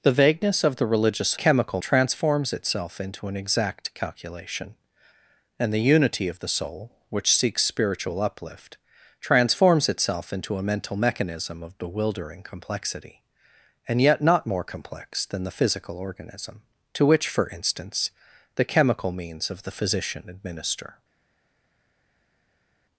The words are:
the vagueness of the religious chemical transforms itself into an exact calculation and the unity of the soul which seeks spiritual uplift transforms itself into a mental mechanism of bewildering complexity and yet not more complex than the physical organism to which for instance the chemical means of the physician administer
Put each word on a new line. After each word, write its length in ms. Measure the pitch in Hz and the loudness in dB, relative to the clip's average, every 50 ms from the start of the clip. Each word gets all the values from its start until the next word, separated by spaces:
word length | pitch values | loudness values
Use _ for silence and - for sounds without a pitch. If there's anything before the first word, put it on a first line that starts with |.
| - | 4
the 80 | 147 | 4
vagueness 520 | 127 131 135 151 160 165 208 208 190 - - | 6 8 6 6 6 4 0 0 2 2 2
of 140 | 151 127 | 0 2
the 100 | - 127 | 2 2
religious 500 | 107 113 107 110 110 104 - 104 - - | 2 4 4 4 4 2 2 -2 -2 -2
chemical 460 | - - 165 143 127 117 - - | 2 4 4 4 4 2 2 -2
transforms 760 | 95 - - - 131 131 127 - - - 151 147 147 143 - - | -4 0 2 2 2 2 2 -2 -2 0 0 2 0 0 -2 -4
itself 480 | - - - - 104 87 85 - - | -4 -4 -4 -4 -4 -4 -6 -8 -8
into 260 | 95 95 92 - - | -8 -8 -8 -8 -8
an 80 | 101 98 | -6 -6
exact 600 | 98 98 98 - 120 107 95 - - _ - _ | -4 -4 0 0 0 0 -2 -4 -8 _ -12 _
calculation 800 | - 98 85 - - - 85 85 87 - - - - - - 107 _ _ _ _ _ _ _ _ _ _ _ _ _ _ _ _ _ | -6 -6 -6 -6 -10 -12 -12 -10 -10 -10 -10 -8 -8 -8 -10 -14 _ _ _ _ _ _ _ _ _ _ _ _ _ _ _ _ _
and 140 | 127 107 107 | -2 0 0
the 140 | 110 113 | 2 4
unity 400 | 131 151 160 147 117 - - 101 | 6 6 6 4 2 0 -2 -4
of 140 | 90 85 - | -4 -4 -6
the 60 | - | -6
soul 440 | - - - - 76 82 80 107 117 _ _ _ _ | -6 -4 -4 -4 -6 -8 -12 -14 -16 _ _ _ _
which 260 | - 104 - - - | -6 -2 0 2 2
seeks 280 | - - 117 - - - | 2 2 0 0 0 -2
spiritual 580 | - - - 113 101 95 - - 92 85 92 | -2 0 0 0 0 0 -2 -4 -6 -2 -2
uplift 560 | 104 101 _ - 82 80 73 - - - - _ _ _ _ _ _ _ _ _ | -2 -2 _ -6 -14 -14 -14 -16 -20 -20 -20 _ _ _ _ _ _ _ _ _
transforms 720 | - - 147 127 123 113 - - 196 185 170 156 - - | 0 2 4 4 4 4 4 6 6 8 8 6 4 0
itself 420 | - - - - 92 87 - - | 0 0 -2 -2 -2 -4 -4 -6
into 260 | 101 95 87 - 107 | -6 -6 -4 -4 -4
a 60 | 95 98 | -2 0
mental 320 | 101 104 101 - - 104 | -2 -2 -2 -4 -6 -2
mechanism 680 | 101 117 120 113 - 101 87 82 82 - - 85 85 85 | 0 0 0 0 0 -4 -4 -4 -8 -8 -10 -10 -12 -12
of 160 | 82 - _ | -14 -10 _
bewildering 640 | 90 87 90 104 107 110 101 101 80 76 82 95 92 | -10 -6 -4 -2 -2 -2 -2 -4 -10 -10 -12 -16 -14
complexity 800 | - - 90 - - 104 98 - - - - - 78 - _ _ _ _ _ _ _ _ _ _ _ _ _ _ - | -14 -14 -14 -8 -8 -8 -6 -6 -8 -10 -10 -14 -16 -20 _ _ _ _ _ _ _ _ _ _ _ _ _ _ -2
and 100 | 117 123 | 2 4
yet 220 | 131 143 151 - | 6 6 4 6
not 240 | 147 160 175 - - | 4 4 4 4 2
more 200 | - 101 90 85 | -2 -2 -2 -4
complex 600 | - - 87 73 - - 82 - _ - - - | -6 -10 -12 -10 -12 -14 -14 -14 _ -10 -10 -8
than 180 | _ - 92 92 | _ -6 -6 -6
the 140 | 95 - | -6 0
physical 400 | - 135 107 - - - - 87 | 0 0 0 0 -2 -6 -10 -10
organism 640 | 87 95 95 92 - 85 82 - - - - 104 104 _ _ _ _ _ _ _ | -8 -8 -10 -10 -10 -14 -14 -14 -14 -14 -14 -16 -20 _ _ _ _ _ _ _
to 120 | - 147 | 2 6
which 220 | 139 160 156 - | 6 6 4 2
for 220 | - - - 95 - | -2 -2 -2 -2 -2
instance 640 | - 85 82 - - - 90 95 - - - - _ _ _ _ _ _ _ _ _ | -4 -6 -6 -6 -6 -6 -10 -8 -6 -6 -6 -6 _ _ _ _ _ _ _ _ _
the 80 | - 123 | -2 -2
chemical 460 | - - 165 143 127 110 - - 92 | 2 4 4 4 4 2 0 -2 -4
means 380 | 90 92 87 85 82 80 - - | -4 -4 -10 -10 -10 -10 -8 -8
of 140 | 92 92 - | -8 -10 -10
the 80 | 92 | -14
physician 580 | - - 104 95 101 95 - - - 78 - - | -6 -4 -2 -2 0 -2 -2 -4 -8 -10 -12 -14
administer 680 | 90 95 - 92 85 78 - - - - - - - _ _ _ _ _ _ _ _ _ _ _ _ _ _ _ _ _ _ _ _ _ _ _ _ _ _ _ _ _ _ _ _ _ _ _ _ _ _ _ _ | -16 -12 -10 -10 -10 -6 -6 -6 -6 -6 -8 -16 -18 _ _ _ _ _ _ _ _ _ _ _ _ _ _ _ _ _ _ _ _ _ _ _ _ _ _ _ _ _ _ _ _ _ _ _ _ _ _ _ _